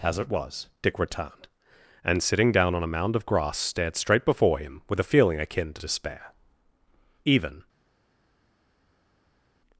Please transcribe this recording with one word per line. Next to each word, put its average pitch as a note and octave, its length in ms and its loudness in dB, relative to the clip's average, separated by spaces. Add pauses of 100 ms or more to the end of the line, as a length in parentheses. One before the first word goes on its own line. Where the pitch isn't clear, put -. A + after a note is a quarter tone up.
As E2+ 140 0
it G2+ 120 -4
was, D2+ 380 -6 (140)
Dick - 160 2
returned, - 500 -6 (560)
and F2+ 200 2
sitting A2 280 4
down F2+ 220 4
on F2 100 -2
a E2+ 40 -4
mound E2+ 280 -2
of A2 100 -2
grass, D2+ 320 0
stared - 380 -4
straight - 300 0
before G2+ 320 4
him C#2+ 320 -12
with F#2+ 100 0
a F#2+ 60 0
feeling G2 340 4
akin D#2 340 -6
to - 80 -14
despair. - 540 -10 (920)
Even E2 380 0 (2250)